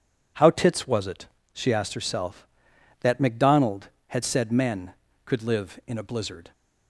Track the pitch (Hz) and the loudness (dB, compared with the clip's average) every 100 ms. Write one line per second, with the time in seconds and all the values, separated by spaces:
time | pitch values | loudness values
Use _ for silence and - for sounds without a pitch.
0 | _ _ _ - 160 - 180 - - 110 | _ _ _ 4 4 6 2 0 -2 -2
1 | 98 - - _ _ - 131 107 98 120 | -2 -12 -18 _ _ -4 -2 0 -2 -8
2 | - 113 90 - _ _ _ _ _ _ | -6 -6 -8 -10 _ _ _ _ _ _
3 | 123 120 135 113 139 147 123 98 - _ | -2 2 0 4 4 6 2 -2 -16 _
4 | _ 127 - 139 110 120 127 101 90 - | _ -4 -2 -2 0 0 0 -4 -10 -18
5 | _ _ - 120 113 113 90 - - 113 | _ _ -6 -4 0 -2 -4 -14 -10 -10
6 | 101 117 95 85 85 _ _ _ | -6 -8 -6 -12 -18 _ _ _